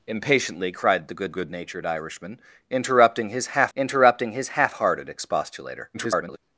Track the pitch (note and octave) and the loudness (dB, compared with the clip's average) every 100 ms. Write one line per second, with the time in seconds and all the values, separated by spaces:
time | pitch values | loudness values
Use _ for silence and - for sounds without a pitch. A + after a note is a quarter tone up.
0 | - A2 - C3+ - E2+ F#2 F2+ A2 F#2 | -8 -8 0 0 0 -6 -6 0 2 2
1 | D2+ F2 F#2 E2+ E2 F2 E2 F#2 E2+ D#2+ | -2 -8 -6 -6 -8 -10 -12 -8 -6 -6
2 | D#2+ - F2 G#2+ - _ _ B2+ B2+ B2+ | -8 -12 -14 -16 -20 _ _ -6 2 8
3 | A#2 - G#2+ B2 A#2 C#3 B2+ - C3+ C#3 | 8 6 -4 -6 -4 0 0 0 -2 6
4 | B2+ A#2+ A#2+ A#2 B2+ - C#3 - G2+ D#2 | 6 6 -4 -6 -6 0 0 2 0 0
5 | C#2 - - E2 D2 - C2 B1 - A2 | -6 -14 -4 -4 -4 -12 -14 -14 -14 -8
6 | F#2 F2+ D2+ C#2 _ | -2 -2 -4 -18 _